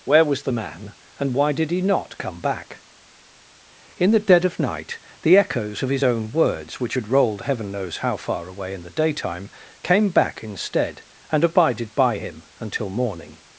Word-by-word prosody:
Where 155 +3 +6
was 145 -2 -1
the - - -2
man, 105 - -6 0.2
and 140 -3 -1
why 145 +2 +3
did 160 +2 -1
he 180 +1 0
not 195 +1 0
come - - -7
back? - - -5 1.2
In 185 +3 +4
the 220 - +6
dead 185 -4 +6
of 180 - -2
night 475 -1 -3 0.3
the 175 +3 +8
echoes 105 - +1
of 130 - -1
his 135 0 +1
own 115 -4 +1
words, 160 +2 0
which 125 0 -3
had 125 -5 -2
rolled 115 -5 +2
Heaven 115 -8 -3
knows 95 -4 -5
how - - -1
far 85 +1 -5
away 95 0 -8
in 95 - -9
the 85 - -14
daytime, 145 - -2 0.3
came 200 +3 +4
back 175 - +1
instead, 105 -5 -3 0.3
and 155 0 +2
abided 130 - +2
by 125 -5 +3
him 80 -4 -10 0.2
until 110 -2 -4
morning. 105 -5 -5
125 Hz, 185 wpm, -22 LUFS, 105-160 Hz, 1.2 s, the